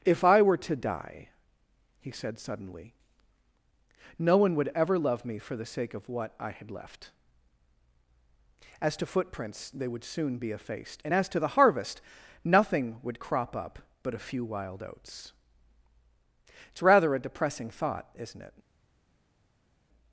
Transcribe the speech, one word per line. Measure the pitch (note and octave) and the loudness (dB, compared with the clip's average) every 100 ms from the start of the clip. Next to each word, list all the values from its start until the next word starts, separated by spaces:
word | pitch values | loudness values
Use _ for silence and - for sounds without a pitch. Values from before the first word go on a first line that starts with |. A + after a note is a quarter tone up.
"If | - E3+ | 2 4
I | F3+ G#3 | 8 8
were | G3+ E3+ | 8 4
to | - | 0
die," | C#3 A2 E2+ - D#2 - _ _ _ _ _ _ _ | -2 -2 -4 -8 -16 -20 _ _ _ _ _ _ _
he | C#3 | -14
said | - A#2 A2+ | -8 -8 -8
suddenly, | - G#2 F#2+ F2 G#2 _ _ _ _ _ _ _ _ _ _ _ - - | -10 -10 -10 -14 -16 _ _ _ _ _ _ _ _ _ _ _ -20 -2
"no | E3 | 4
one | F#3+ G3 | 6 4
would | D#3 C#3+ | 2 0
ever | E3 D#3+ F#3 | 0 2 2
love | C#3+ A#2+ | 2 -2
me | A#2+ G#2+ | -4 -10
for | - | -8
the | A#2+ | -10
sake | A2+ - A#2+ | -8 -6 -6
of | B2 - | -8 -8
what | A#2+ A2+ - | -8 -8 -8
I | A2 | -10
had | - G#2+ | -10 -12
left. | G2 - - - _ _ _ _ _ _ _ _ _ _ _ _ _ _ _ - - | -12 -14 -18 -20 _ _ _ _ _ _ _ _ _ _ _ _ _ _ _ -20 -4
As | D#3 - | -4 -2
to | |
footprints, | E3+ F#3 F3 - A2 - - | -2 -2 -2 -8 -10 -10 -14
they | - B2+ | -8 -6
would | A#2 | -6
soon | - - D3+ A#2+ | -8 -4 -4 -4
be | A#2 | -6
effaced; | G#2 - A2 - - | -6 -8 -10 -10 -12
and | D3+ | 0
as | F3+ F3+ | 0 0
to | E3+ | -2
the | D3 - | 0 6
harvest, | C4+ C3 G2 - - - - - E3 | 6 6 -6 -12 -18 -20 -20 -8 6
nothing | F#3 G#3+ E3 A#2+ A2+ | 6 6 0 -2 -6
would | B2 A#2 | -8 -8
crop | - C#3 A#2+ A2 | -2 -2 -2 -6
up | E2+ - - _ | -8 -14 -20 _
but | C3 | -6
a | A2+ - | -6 -6
few | C3 A#2 | -6 -4
wild | G#2 F#2+ F#2+ | -6 -6 -8
oats. | F#2 - - - - _ _ _ _ _ _ _ _ _ _ _ _ - - | -12 -12 -16 -18 -18 _ _ _ _ _ _ _ _ _ _ _ _ -20 -20
It's | - | 2
rather | F3 G3+ E3 | 6 8 6
a | C3+ | 0
depressing | A#2+ - D3+ - A2+ | -4 -2 -4 -2 -10
thought, | - D3+ F#2 - - | -4 -4 -4 -10 -14
isn't | A#2 - | -14 -14
it?" | - _ _ _ _ _ _ _ _ _ _ _ _ _ _ _ _ | -18 _ _ _ _ _ _ _ _ _ _ _ _ _ _ _ _